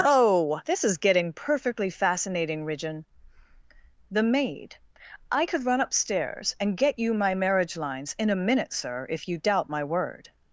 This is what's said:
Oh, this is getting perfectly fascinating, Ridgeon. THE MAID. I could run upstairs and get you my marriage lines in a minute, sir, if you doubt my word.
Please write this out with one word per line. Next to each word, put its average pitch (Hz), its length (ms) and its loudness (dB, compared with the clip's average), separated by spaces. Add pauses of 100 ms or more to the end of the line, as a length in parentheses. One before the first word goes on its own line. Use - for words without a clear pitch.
Oh, 190 600 4
this 359 180 0
is 196 140 2
getting 180 340 4
perfectly 240 600 -2
fascinating, 170 720 -2
Ridgeon. 156 400 -6 (1040)
THE 214 140 2
MAID. 233 520 0 (560)
I 302 140 2
could 294 240 -2
run 254 140 2
upstairs - 800 -2
and 202 160 0
get 262 240 0
you 226 120 0
my 202 220 0
marriage 190 420 0
lines 139 400 -6
in 214 140 0
a 196 60 2
minute, 202 360 0
sir, 127 380 -6
if - 160 -4
you 170 120 -4
doubt 196 300 0
my 147 140 -4
word. 156 480 -4 (220)